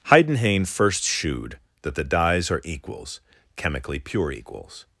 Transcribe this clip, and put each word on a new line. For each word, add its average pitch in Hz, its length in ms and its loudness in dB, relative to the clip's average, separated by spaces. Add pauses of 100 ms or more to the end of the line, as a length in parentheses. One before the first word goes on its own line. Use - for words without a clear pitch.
Heidenhain 117 600 6
first 101 360 0
shewed, 60 540 -4 (260)
that 71 120 -6
the 76 80 -4
dyes 85 480 0
are 85 120 -2
equals - 580 -12 (340)
chemically 73 440 -6
pure 80 320 -4
equals. - 540 -14 (160)